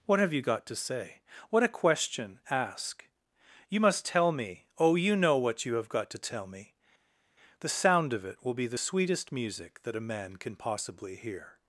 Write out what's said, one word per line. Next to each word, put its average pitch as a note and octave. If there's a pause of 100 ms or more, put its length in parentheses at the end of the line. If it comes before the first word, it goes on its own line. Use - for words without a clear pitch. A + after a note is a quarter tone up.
What G3
have F#3
you C#3+
got A#2
to A2+
say? - (280)
What A#3
a A#3
question C#3+ (100)
ask! - (640)
You G3+
must G#3+
tell E3+
me. A2 (120)
Oh, E3
you F#3+
know E3
what B2
you A#2+
have A2
got A2
to -
tell G#2
me! F#2+ (880)
The D#3+
sound E3+
of G2+
it F#2+
will B2+
be B2
the A#2
sweetest F#3
music G#2+
that A2+
a A2
man G2+
can G#2+
possibly G2
hear." G2 (100)